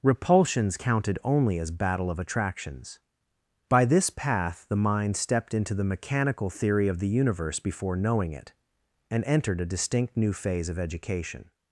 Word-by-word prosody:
Repulsions 135 Hz, -, +4 dB
counted 110 Hz, -3 st, 0 dB
only 130 Hz, -9 st, +2 dB
as 80 Hz, -1 st, -5 dB
battle 90 Hz, +1 st, -1 dB
of 85 Hz, 0 st, -4 dB
attractions. 90 Hz, -, -5 dB, 0.7 s
By 125 Hz, 0 st, +7 dB
this 175 Hz, +9 st, +5 dB
path, 90 Hz, -, -3 dB
the 105 Hz, -, -1 dB
mind 105 Hz, -1 st, +1 dB
stepped 115 Hz, +2 st, -1 dB
into 110 Hz, -1 st, -1 dB
the 100 Hz, 0 st, -2 dB
mechanical 110 Hz, +3 st, -1 dB
theory 105 Hz, +1 st, +1 dB
of 95 Hz, -3 st, -1 dB
the 100 Hz, -, -1 dB
universe 100 Hz, -, 0 dB
before 95 Hz, 0 st, -4 dB
knowing 100 Hz, -3 st, 0 dB
it, 70 Hz, -, -14 dB, 0.6 s
and 115 Hz, 0 st, -1 dB
entered 130 Hz, -, +1 dB
a 90 Hz, -, -2 dB
distinct 115 Hz, +8 st, -1 dB
new 110 Hz, -2 st, +2 dB
phase 90 Hz, -3 st, -3 dB
of 90 Hz, 0 st, -6 dB
education. 85 Hz, 0 st, -6 dB
100 Hz, 160 wpm, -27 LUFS, 90-120 Hz, 0.7 s, By